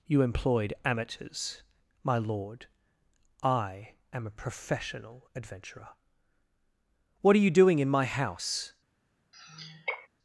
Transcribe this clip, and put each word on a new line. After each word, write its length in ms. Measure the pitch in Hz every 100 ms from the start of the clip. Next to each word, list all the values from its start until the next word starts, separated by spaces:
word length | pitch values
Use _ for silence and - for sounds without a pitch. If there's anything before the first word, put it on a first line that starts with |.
"You 200 | - 143
employed 500 | 127 113 135 117 107 -
amateurs, 760 | 139 117 117 - - - - - _ _ _ _
my 160 | - 120
lord, 480 | 110 104 101 120 - _ _ _ _ _ _ _
I 500 | 135 127 101 95 107 _ _
am 140 | 127 110
a 140 | -
professional 880 | 127 - - 139 - 120 107 123 _
adventurer." 540 | 131 113 92 - - 107 - _ _ _ _ _ _ _ _ _ _ _ _
"What 140 | 196
are 80 | 208
you 80 | 202
doing 280 | 165 185 160
in 100 | 135
my 160 | 139
house?" 680 | 127 131 123 87 - - - _ _ _ _ _ _ - - - - - - - - _